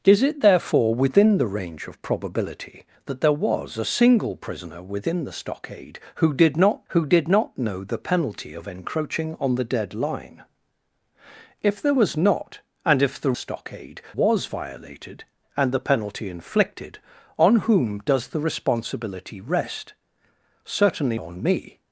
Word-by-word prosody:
Is 200 +5 +7
it 290 +1 0
therefore 170 - +5
within 195 - +5
the - - +2
range 95 -7 -6
of - - -15
probability - - -5 0.2
that 135 -2 -7
there 150 -1 +5
was 145 - -2
a 110 - -2
single 240 -2 +4
prisoner 85 -1 -10
within 100 - -4
the - - -10
stockade - - -10 0.2
who 160 -2 +2
did 155 +1 +4
not 195 +4 +3
who 170 -3 +1
did 165 +2 +3
not 205 -3 +2
know 100 -6 -3
the 100 - -5
penalty 145 - -3
of 85 +3 -11
encroaching 155 - -4
on 125 -2 +1
the 125 - -1
dead 115 -5 -3
line? - - -6 1.2
If 205 -1 0
there 285 -1 +3
was 220 - +2
not, 195 +4 +1 0.2
and 150 -5 +4
if 140 - +1
the 135 - 0
stockade - - -10
was - - +2
violated, - - -10 0.3
and 135 -3 +2
the 130 - 0
penalty 105 -7 -1
inflicted, 85 -2 -2 0.4
on 220 +3 +6
whom 120 - +2
does 135 -4 +1
the 155 - -4
responsibility 110 - -3
rest? - - -3 0.7
Certainly 145 - +1
on 85 -3 -9
me. - - -1
140 Hz, 150 wpm, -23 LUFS, -, 1.2 s, Is